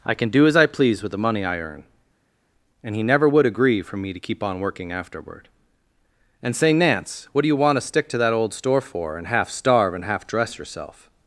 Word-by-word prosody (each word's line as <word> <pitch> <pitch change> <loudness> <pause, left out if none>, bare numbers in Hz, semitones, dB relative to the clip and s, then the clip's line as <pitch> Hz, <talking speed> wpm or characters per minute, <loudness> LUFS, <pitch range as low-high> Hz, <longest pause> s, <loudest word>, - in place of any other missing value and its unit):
I 110 - -1
can 120 0 -2
do 140 +6 +6
as 155 - +3
I 160 -2 +9
please 120 -9 0
with 105 - -7
the 100 - -8
money 110 -3 -1
I 90 -1 -3
earn; 75 -3 -11 1.0
and 105 0 -8
he 110 - -3
never 145 +6 +4
would 150 -2 +5
agree 120 -1 +2
for 100 - -12
me 95 -1 -7
to 90 - -13
keep 110 +3 -8
on 95 -3 -4
working 90 -2 -7
afterward. 90 -1 -11 1.0
And 120 -1 -4
say, 160 0 +4
Nance, 160 -1 +1
what 145 - +1
do - - 0
you 150 - +3
want 145 0 +3
to - - 0
stick 155 +3 -2
to 125 - -4
that 115 -1 +2
old 110 -2 -1
store 135 0 0
for, 85 -11 -8
and 85 0 -11
half - - 0
starve - - +2
and - - -9
half - - -5
dress - - -3
yourself? - - -14
115 Hz, 235 wpm, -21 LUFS, 95-145 Hz, 1.0 s, I